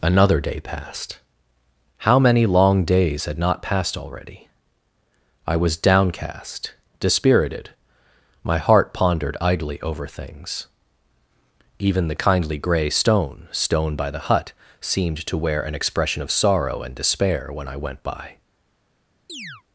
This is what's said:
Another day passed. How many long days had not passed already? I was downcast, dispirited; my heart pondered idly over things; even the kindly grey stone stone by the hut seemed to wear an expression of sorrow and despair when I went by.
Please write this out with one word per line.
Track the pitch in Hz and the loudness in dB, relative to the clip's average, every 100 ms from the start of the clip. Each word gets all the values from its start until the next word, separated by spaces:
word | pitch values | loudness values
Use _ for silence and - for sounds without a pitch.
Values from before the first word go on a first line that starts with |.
Another | 85 92 98 78 | 4 4 6 4
day | - - | 0 -6
passed. | - - - - - - _ _ _ _ _ _ _ _ | -8 -12 -12 -14 -14 -16 _ _ _ _ _ _ _ _
How | 110 131 | 2 6
many | 127 120 110 | 6 4 4
long | 90 95 98 | 6 6 6
days | 85 92 87 73 | 4 4 2 0
had | - 85 | -6 -2
not | 87 - | -2 -2
passed | - 98 90 | -2 -2 -2
already? | - 69 65 - - _ _ _ _ _ _ _ _ _ _ - | -6 -10 -12 -14 -18 _ _ _ _ _ _ _ _ _ _ -4
I | |
was | 82 85 80 | 0 0 2
downcast, | 95 95 95 - - - - - - _ _ _ | 4 4 2 -2 -10 -12 -14 -12 -14 _ _ _
dispirited; | 95 - 131 117 73 - - _ _ _ _ _ _ _ | -2 2 4 4 2 -6 -14 _ _ _ _ _ _ _
my | 80 85 | -4 -2
heart | - 107 - | 4 4 4
pondered | - 92 82 73 - | 0 0 2 -2 -2
idly | 87 90 76 73 | -2 0 -4 -6
over | 80 73 73 | -6 -6 -10
things; | - 71 73 78 - - _ _ _ _ _ _ _ _ _ _ _ | -10 -14 -14 -12 -12 -12 _ _ _ _ _ _ _ _ _ _ _
even | 98 92 82 | 0 2 0
the | 78 | 0
kindly | 101 92 80 76 | 2 2 0 -4
grey | 87 82 76 | 0 0 0
stone | - - 107 73 64 78 | 0 2 2 0 -8 -12
stone | - - 80 78 | -6 -2 0 0
by | 73 71 | -2 -6
the | 73 | -6
hut | - 101 - _ _ _ | 0 0 0 _ _ _
seemed | - - 87 76 - | -6 -2 -2 -4 -6
to | 82 | -4
wear | 80 76 | -2 -2
an | 76 | -4
expression | 73 - - 76 - | -6 -4 -2 -2 -4
of | 69 | -4
sorrow | - 104 95 67 - | 0 2 2 0 -6
and | 60 | -8
despair | 64 85 - 98 78 67 | -4 -4 0 0 -2 -4
when | 73 69 | -10 -8
I | 69 | -8
went | 71 67 | -8 -8
by. | - - - - _ _ _ _ _ _ _ _ _ 285 190 1077 _ | -10 -10 -14 -20 _ _ _ _ _ _ _ _ _ -14 -14 -16 _